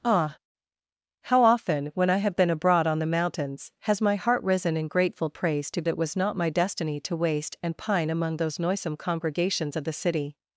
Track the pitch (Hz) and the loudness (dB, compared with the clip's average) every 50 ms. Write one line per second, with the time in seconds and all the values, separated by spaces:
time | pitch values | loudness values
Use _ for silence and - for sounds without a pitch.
0 | - 240 220 180 156 151 - _ _ _ _ _ _ _ _ _ _ _ _ _ | 2 2 2 2 2 0 -6 _ _ _ _ _ _ _ _ _ _ _ _ _
1 | _ _ _ _ _ - 254 254 240 226 233 233 _ - 156 143 143 151 _ 185 | _ _ _ _ _ 2 4 6 8 6 6 4 _ -2 -2 -2 -2 -4 _ 0
2 | 180 185 180 202 202 208 175 - 185 175 165 156 - 185 180 170 160 160 156 156 | 2 2 2 2 0 0 2 2 2 2 2 2 4 4 4 4 4 2 0 0
3 | 160 160 165 170 175 175 - - 147 139 139 - - - _ _ - - 208 - | 0 0 0 0 0 -2 -2 -4 -6 -6 -6 -10 -14 -20 _ _ -2 -2 0 2
4 | 220 208 202 190 - 233 240 - - 190 190 185 - 175 160 160 156 156 - 180 | 2 0 0 0 0 0 0 0 2 0 0 2 2 0 -2 -2 -2 0 0 2
5 | 185 180 - - 165 151 _ - - 165 151 147 143 - - 180 156 165 151 160 | 2 2 0 -2 -4 -4 _ -2 -2 0 0 0 -4 -4 -6 -4 -2 -2 -2 0
6 | 165 156 - 190 185 208 208 180 170 165 160 175 175 202 - - 165 156 147 147 | -2 -2 0 -2 -2 -2 -2 -2 -2 0 0 0 0 0 -2 -4 -4 -4 -4 -6
7 | - - 175 160 170 165 151 151 151 - - _ - 170 160 - - - 208 180 | -6 -6 -2 0 0 0 0 -2 -4 -6 -12 _ -6 -6 -6 -4 -4 -2 0 0
8 | 160 156 160 165 165 160 160 151 165 160 - - 170 170 196 196 - 165 151 - | 0 0 0 0 -2 -2 -2 -2 -2 -4 -2 -2 -2 -2 -2 -2 -4 -6 -6 -6
9 | - 185 170 165 - 160 147 - 175 190 - - 160 147 - 160 143 160 147 - | -4 -4 -4 -2 -2 -2 0 0 0 0 0 -2 -4 -4 -4 -4 -4 -4 -8 -2
10 | - 180 160 156 143 147 - _ _ _ _ | -4 -2 -2 -2 -4 -4 -10 _ _ _ _